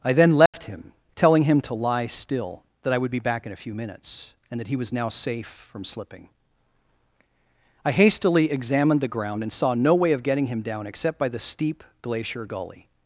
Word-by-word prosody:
I 130 - +2
then 165 +2 +7
left 165 +2 +6
him, - - -15 0.2
telling 160 -2 +6
him 150 -1 +4
to 125 - -9
lie 120 +1 -1
still, 120 -5 -6 0.2
that 130 - 0
I - - +3
would 125 0 -2
be 125 - -2
back 115 0 -3
in 110 - -10
a 95 - -14
few 115 -3 -10
minutes, 110 -3 -9 0.2
and 120 -1 -7
that 115 - -9
he 140 - -2
was 125 -2 -6
now 120 -2 -2
safe 115 0 -4
from - - -16
slipping. - - -11 1.5
I - - +1
hastily 185 -5 +5
examined 140 +2 +2
the 130 - 0
ground 105 -1 -5
and 110 - -6
saw 125 +5 +1
no 145 +8 +4
way 175 -3 +3
of 130 -4 0
getting 140 -1 0
him 115 -2 -5
down 110 -1 -7
except 160 +10 -3
by - - 0
the 120 -2 -7
steep 155 +6 -4 0.2
glacier 115 -1 -5
gully. 105 - -11
125 Hz, 205 wpm, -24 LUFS, 115-150 Hz, 1.5 s, then